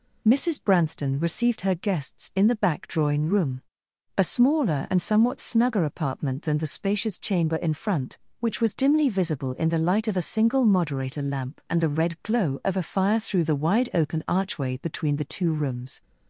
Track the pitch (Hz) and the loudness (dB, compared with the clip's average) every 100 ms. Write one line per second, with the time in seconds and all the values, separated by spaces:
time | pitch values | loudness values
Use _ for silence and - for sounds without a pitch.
0 | _ _ 214 269 - 311 - 185 160 - | _ _ 2 4 2 -2 2 2 2 -2
1 | 139 139 165 - 240 226 196 180 208 175 | -2 0 -2 0 0 0 -2 -2 -2 -2
2 | - - - - 208 240 180 151 - 165 | -4 -10 -6 2 2 2 0 0 -4 0
3 | 147 147 151 202 143 127 _ _ _ _ | 0 0 0 0 0 -4 _ _ _ _
4 | _ - - - 247 311 226 143 - 185 | _ -2 0 4 2 4 0 0 0 0
5 | - 214 240 233 - 226 247 214 151 - | 2 2 2 0 -2 0 2 2 -2 0
6 | 147 - 139 131 - 151 156 - 196 202 | -4 -2 -4 -2 -2 0 0 -2 -2 -2
7 | 220 - - 185 160 160 160 156 - 165 | -2 -4 -2 0 0 0 -2 -2 -2 -2
8 | 127 - - _ 233 - 226 - 269 311 | -2 -10 -20 _ -4 0 -2 2 2 4
9 | 285 190 170 151 131 127 165 160 165 208 | 2 0 0 -2 -4 -2 0 2 2 0
10 | 220 180 - - 220 269 233 190 165 135 | 0 -2 -2 2 2 4 4 2 2 -2
11 | 131 147 139 139 131 - _ 170 160 147 | -4 -4 -2 -2 -6 -10 _ 0 0 0
12 | 170 165 - 233 160 131 202 185 170 196 | -2 -2 -2 0 0 0 -2 -2 -2 0
13 | 190 220 - 185 160 143 156 214 254 175 | 2 0 0 0 2 0 0 0 0 0
14 | 151 160 - 180 202 - 131 127 165 - | 0 -2 0 -2 -2 -4 -4 -2 -6 -2
15 | 151 147 147 - 175 156 143 123 127 - | -2 -2 -4 -2 -2 0 -2 -4 -8 -12
16 | _ _ | _ _